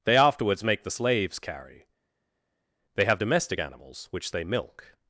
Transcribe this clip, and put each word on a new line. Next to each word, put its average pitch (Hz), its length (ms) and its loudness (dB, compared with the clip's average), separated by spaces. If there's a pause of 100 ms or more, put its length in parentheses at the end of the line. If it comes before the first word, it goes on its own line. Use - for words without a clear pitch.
They 117 140 4
afterwards 123 460 4
make 107 200 0
the - 80 -8
slaves 117 460 0
carry. 67 480 -14 (1080)
They 101 100 2
have 101 160 2
domestic 110 420 0
animals 67 540 -12
which - 200 -8
they 85 120 -4
milk. - 520 -8 (140)